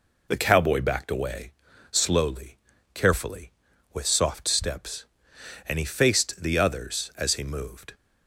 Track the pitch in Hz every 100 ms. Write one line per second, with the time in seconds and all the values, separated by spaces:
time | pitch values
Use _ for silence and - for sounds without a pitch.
0 | _ _ _ - - 98 80 69 67 65
1 | - 65 65 - - _ _ - - -
2 | - 87 76 65 - _ _ _ _ -
3 | 95 85 - - 78 _ _ _ _ 76
4 | - - 76 - - 87 - 65 - -
5 | - _ _ - - - - 80 76 -
6 | 131 - - - 80 82 92 62 62 -
7 | - - 80 - 69 71 65 62 - -
8 | _ _